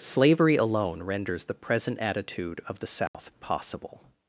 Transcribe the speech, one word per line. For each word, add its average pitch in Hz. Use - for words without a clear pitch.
Slavery 156
alone 104
renders 95
the -
present 117
attitude 92
of 101
the -
South -
possible. -